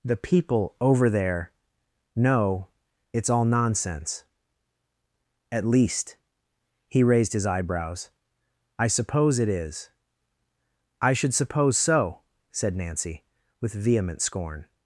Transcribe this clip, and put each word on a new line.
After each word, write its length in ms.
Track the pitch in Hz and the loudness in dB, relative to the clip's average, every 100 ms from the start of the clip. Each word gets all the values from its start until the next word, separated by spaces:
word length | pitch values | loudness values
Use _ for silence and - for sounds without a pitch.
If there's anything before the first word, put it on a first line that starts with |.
'The 140 | 120 120 | -4 -6
people 580 | - 180 - 117 95 _ | 2 0 2 -2 -2 _
over 280 | 131 127 120 | 2 4 4
there. 400 | 104 92 87 87 _ _ _ _ _ _ | 2 0 -2 -6 _ _ _ _ _ _
know 520 | - 127 127 101 92 92 _ _ _ _ | 0 2 2 0 -2 -8 _ _ _ _
it's 160 | 117 120 | -4 0
all 160 | 120 | 2
nonsense. 800 | 117 120 117 107 92 78 80 - _ _ _ _ _ _ _ _ _ _ _ _ _ | 2 2 2 -2 -4 -8 -8 -12 _ _ _ _ _ _ _ _ _ _ _ _ _
At 120 | 117 | -4
least' 520 | 107 127 110 - - - _ _ _ _ _ _ _ | 2 4 4 0 -10 -16 _ _ _ _ _ _ _
he 160 | 131 | 2
raised 300 | 120 120 110 | 4 4 2
his 120 | 110 | 0
eyebrows 640 | 98 92 87 87 82 90 - _ _ _ _ _ _ - | -2 -2 -2 -4 -6 -10 -14 _ _ _ _ _ _ -2
'I 80 | 117 | 0
suppose 500 | - 117 147 151 123 | 0 0 2 2 2
it 100 | 110 | 0
is.' 440 | 92 80 - - _ _ _ _ _ _ _ _ _ _ _ | -2 -4 -10 -18 _ _ _ _ _ _ _ _ _ _ _
'I 100 | 127 | 0
should 220 | 135 139 | 2 0
suppose 420 | - 135 156 143 120 | 0 -2 2 2 2
so,' 440 | - 160 92 - _ _ _ | 2 2 0 -6 _ _ _
said 240 | - 107 | -4 -4
Nancy, 500 | 92 85 80 85 80 _ _ _ _ | -4 -6 -6 -8 -12 _ _ _ _
with 140 | 113 | -6
vehement 500 | 104 110 117 90 80 | -2 0 2 0 -4
scorn. 420 | - 98 82 76 - _ | -6 -6 -8 -10 -14 _